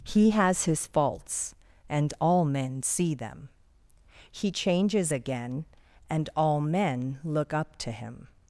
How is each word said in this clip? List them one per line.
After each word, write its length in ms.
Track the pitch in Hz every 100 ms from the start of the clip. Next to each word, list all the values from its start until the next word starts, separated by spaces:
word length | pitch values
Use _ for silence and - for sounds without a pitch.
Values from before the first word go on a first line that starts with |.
He 280 | - 214 214
has 340 | 214 185 185
his 220 | - 156 -
faults, 680 | 160 139 - - - - - - - -
and 240 | 147 147 -
all 260 | 160 180
men 380 | 156 139 131 131
see 300 | - - 175
them; 340 | 139 110 - 147 _ _ _ _ - _ - -
he 200 | - 202
changes 640 | - 202 180 202 208 165
again, 560 | 139 135 127 120 131 156 - _ - -
and 180 | 160 151 -
all 240 | 156 147
men 600 | 151 175 190 127 131 135
look 300 | 160 151 147
up 240 | 151 156 -
to 140 | -
him.' 360 | 107 113 127 - _